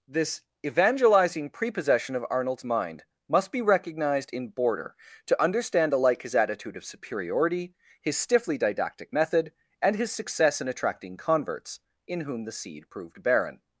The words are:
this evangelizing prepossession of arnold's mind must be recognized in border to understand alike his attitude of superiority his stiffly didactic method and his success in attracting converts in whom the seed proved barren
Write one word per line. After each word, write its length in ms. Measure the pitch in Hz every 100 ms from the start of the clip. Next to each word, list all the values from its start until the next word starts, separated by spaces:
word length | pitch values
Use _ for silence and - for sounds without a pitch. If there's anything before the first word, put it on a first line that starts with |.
| _
this 340 | 147 151 - _ _
evangelizing 840 | 147 139 196 269 240 202 175 175 143
prepossession 640 | - 233 208 143 120 -
of 100 | 127 117
arnold's 340 | 127 127 127
mind 420 | 123 113 90 80 _ _ _
must 220 | 165 190
be 100 | 247
recognized 680 | 208 185 180 160 147 139 135
in 160 | 127 120
border 460 | 110 123 95 - _ - - -
to 140 | -
understand 520 | 165 214 233 175 156
alike 280 | 135 127 123
his 120 | 123
attitude 400 | 123 107 104 110
of 80 | 92
superiority 920 | - - - 110 87 107 165 175 175 _ _ _
his 160 | 156 143
stiffly 400 | - 240 202 139
didactic 560 | 107 101 85 - -
method 400 | 143 156 170 160 _ _ _
and 140 | 196
his 160 | 214 233
success 480 | - 214 - 156 -
in 80 | 131
attracting 500 | 123 113 - 92 92
converts 600 | - 160 113 80 - - _ _ -
in 140 | 175
whom 220 | 143 120
the 80 | 107
seed 380 | - 95 76 80
proved 340 | 104 85 -
barren 380 | 110 120 82 67 _ _